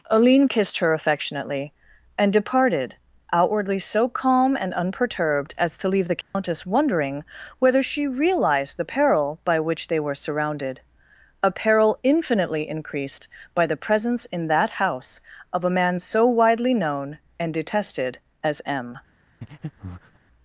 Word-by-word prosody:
Aline 250 +5 +6
kissed 215 -6 +1
her 165 -3 +2
affectionately, 145 -2 -3 0.4
and 200 -1 +3
departed, 215 - +1 0.4
outwardly 195 +3 +1
so 215 +6 +1
calm 260 +2 +2
and 190 -5 -5
unperturbed 175 - -2
as 175 -2 0
to 190 - -1
leave 190 -1 0
the 175 - -1
Countess 180 -4 -5
wondering 170 - 0 0.4
whether 260 +1 +4
she 290 +2 0
realized 260 - +1
the 170 -2 -6
peril 160 - +1
by 170 -2 +2
which 160 0 -3
they 165 -2 0
were 145 -2 -4
surrounded, 150 -2 -2 0.6
a 195 - +4
peril 220 +2 +3
infinitely 230 - +1
increased 145 -3 -6 0.3
by 170 -1 +2
the 160 - -3
presence 225 - +2
in 170 -2 -6
that 160 +8 +2
house 175 -10 -1 0.3
of 180 0 -2
a 180 0 0
man 180 0 +1
so 220 +5 +3
widely 235 +1 +3
known 150 - -3 0.2
and 165 -2 -4
detested 160 -6 +1 0.3
as 150 -1 +1
M. 130 -3 -6
180 Hz, 140 wpm, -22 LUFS, 150-230 Hz, 0.6 s, Aline